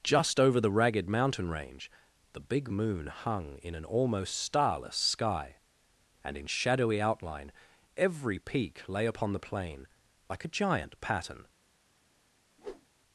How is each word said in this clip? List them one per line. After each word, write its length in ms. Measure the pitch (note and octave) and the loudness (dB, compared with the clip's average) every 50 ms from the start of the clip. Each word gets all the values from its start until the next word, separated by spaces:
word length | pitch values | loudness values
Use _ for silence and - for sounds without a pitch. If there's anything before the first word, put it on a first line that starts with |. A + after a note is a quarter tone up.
| - | 2
Just 360 | - C#3+ D3+ - - - - | 4 4 4 4 4 4 6
over 200 | C3 C3 B2 B2 | 6 6 6 6
the 120 | G#2+ G#2 | 4 4
ragged 360 | G2 A2 A#2 A#2+ G#2+ G#2+ F2 | 4 4 4 4 4 2 0
mountain 440 | F2+ G#2 A#2 B2+ C#3 C3 - F#2 E2+ | 0 2 2 2 2 0 -2 -2 -2
range 400 | E2 D#2 C#2+ B1+ C2+ C2+ - - - - _ _ _ _ _ _ - | -2 -4 -6 -10 -12 -16 -16 -18 -20 -20 _ _ _ _ _ _ -16
the 60 | - | -16
big 320 | C#2 - A#2 C#3+ C#3 A#2 | -6 -2 -2 -2 -2 -2
moon 340 | G2+ G2 A2 A2 G2+ E2+ D2 | -2 0 0 0 -2 -2 -6
hung 540 | D2 - - - B2 A2 G2 E2 C#2+ C#2 C#2 | -8 -10 -6 -4 -4 -2 -2 -4 -8 -12 -12
in 140 | - E2+ E2 | -10 -10 -8
an 80 | D#2+ D#2 | -8 -8
almost 560 | - G2+ A#2+ C3 B2 A2 G2 F#2 - - - - | 0 2 2 2 4 2 0 -2 -4 -4 -6 -6
starless 540 | - - D3 D3 A#2+ F2 C#2 A#1+ - - | 0 2 2 2 2 2 -2 -6 -6 -4
sky, 580 | - - - - - A#2+ A2 G2 D#2+ C#2+ B1+ - _ _ _ _ _ _ _ _ _ _ _ _ _ - | 0 0 0 0 2 0 0 0 -2 -4 -8 -14 _ _ _ _ _ _ _ _ _ _ _ _ _ -8
and 140 | C2+ C#2 | -8 -6
in 80 | C#2+ D2 | -6 -6
shadowy 560 | D2 - - - B2 B2+ C3 B2 A2+ G#2+ G#2 | -4 -4 0 2 2 4 4 4 4 4 4
outline 500 | G#2 A2 A2+ - - E2 D#2 D2 C#2+ D2 - - - - - _ _ _ _ | 4 2 2 0 -4 -8 -8 -8 -10 -14 -16 -20 -20 -20 -20 _ _ _ _
every 420 | - F3+ F#3+ E3+ D3+ C#3 A#2 F#2+ | 2 2 2 2 0 -2 -2 -2
peak 460 | F#2 _ - - C#3 A2 D#2+ - - - | -2 _ -2 0 0 0 0 -6 -12 -10
lay 200 | - F#2+ G2+ A2 | -4 -2 0 0
upon 260 | A2+ - - A2+ G2+ G2 | 0 0 0 -2 0 0
the 60 | F#2+ | -2
plain 480 | - - - G2+ F#2 E2+ D2 C2+ C2 - _ _ _ _ _ _ _ | -4 -4 -4 -4 -4 -4 -8 -10 -14 -18 _ _ _ _ _ _ _
like 160 | _ F#3+ - - | _ -8 -6 -6
a 60 | D#3+ | -6
giant 500 | - - G#3 G3 D#3+ G2+ C#2+ - - _ | -2 0 2 2 2 2 0 -4 -12 _
pattern. 460 | - - A2 F2+ - - C#2 A#1 - - _ _ _ _ _ _ _ _ _ _ _ _ _ _ _ _ _ _ _ _ _ _ - G#4 - - _ _ _ _ _ _ | -4 -2 -2 -2 -2 -8 -14 -14 -16 -20 _ _ _ _ _ _ _ _ _ _ _ _ _ _ _ _ _ _ _ _ _ _ -12 -12 -12 -12 _ _ _ _ _ _